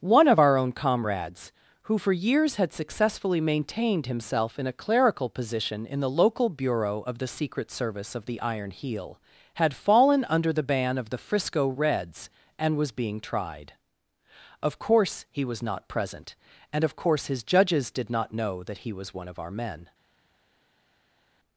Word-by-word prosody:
One 240 - +8
of 235 - +8
our 140 -2 +8
own 130 -1 +1
comrades, 110 - -2 0.3
who 220 0 0
for 195 0 +2
years 265 - +2
had 190 -6 0
successfully 190 +1 0
maintained 155 - 0
himself 115 -2 -2
in 140 - -4
a 130 - -1
clerical 220 - +2
position 110 -2 -4
in 140 +4 -6
the 135 -2 0
local 220 - +3
bureau 120 - -1
of 125 +1 -7
the 130 - -3
secret 145 +3 -5
service 110 -3 -6
of 115 -3 -7
the 120 -1 -6
Iron 110 -4 -4
Heel, 110 +2 -8 0.3
had 160 -4 +2
fallen 260 +6 +6
under 165 0 +2
the 155 0 0
ban 130 -2 0
of 115 -4 -6
the 125 - -4
'Frisco 165 - -1
Reds 135 - -2 0.3
and 155 -1 0
was 150 -4 -1
being 110 -3 -4
tried. 75 -8 -6 0.9
Of 150 -1 -2
course 220 -4 +3
he 140 - -3
was 120 -4 -5
not 115 - -6
present, - - -6 0.3
and 150 +1 +1
of 155 - -1
course 160 -4 0
his 130 -4 -3
judges 175 - +4
did 125 -4 -5
not 115 -2 -2
know 105 -5 -4
that 100 +5 -11
he 110 - -4
was 95 -1 -10
one 90 -1 -10
of 90 - -13
our 85 - -9
men. 100 -6 -8
130 Hz, 170 wpm, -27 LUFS, 110-165 Hz, 0.9 s, One